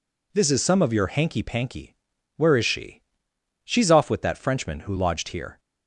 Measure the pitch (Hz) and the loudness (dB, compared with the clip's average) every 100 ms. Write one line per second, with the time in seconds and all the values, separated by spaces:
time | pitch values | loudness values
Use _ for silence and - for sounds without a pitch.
0 | _ _ _ 190 151 131 - 190 147 110 | _ _ _ -2 2 2 2 2 2 2
1 | 95 - 160 117 - 117 123 78 64 _ | 0 0 -2 -4 -4 -6 -6 -10 -16 _
2 | _ _ _ - 160 131 107 - - - | _ _ _ 0 2 4 2 -4 -10 -20
3 | _ _ _ _ _ _ - - 196 160 | _ _ _ _ _ _ -2 0 6 4
4 | - 110 90 80 - 131 - 76 - 92 | 4 -2 -2 -4 -4 -4 -6 -8 -6 -2
5 | 90 82 - 87 65 - _ _ | 0 -2 -6 -10 -10 -16 _ _